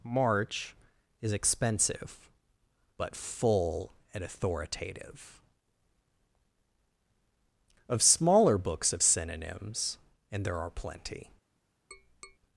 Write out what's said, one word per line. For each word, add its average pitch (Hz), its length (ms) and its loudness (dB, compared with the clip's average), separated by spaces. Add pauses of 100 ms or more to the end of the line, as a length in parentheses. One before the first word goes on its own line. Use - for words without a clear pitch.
March, 117 720 0 (460)
is 107 120 0
expensive, - 960 0 (680)
but - 180 -6
full 90 800 0 (200)
and 98 100 -6
authoritative. - 1160 -6 (2500)
Of 123 140 0
smaller 170 560 6
books 92 360 -2
of 82 100 0
synonyms 82 960 -2 (340)
and 101 140 -4
there 90 120 -2
are 85 120 -4
plenty. - 600 -12 (1300)